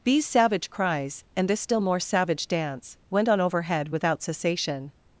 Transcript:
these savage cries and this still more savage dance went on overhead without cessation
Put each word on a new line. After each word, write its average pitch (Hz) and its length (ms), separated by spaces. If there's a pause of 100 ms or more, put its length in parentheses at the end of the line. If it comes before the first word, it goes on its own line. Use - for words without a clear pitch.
these 285 220
savage 226 460
cries 151 520 (120)
and 185 120
this 202 140
still 226 180
more 185 200
savage 180 480
dance 151 500 (140)
went 214 180
on 208 100
overhead 170 500
without 160 340
cessation 156 680 (280)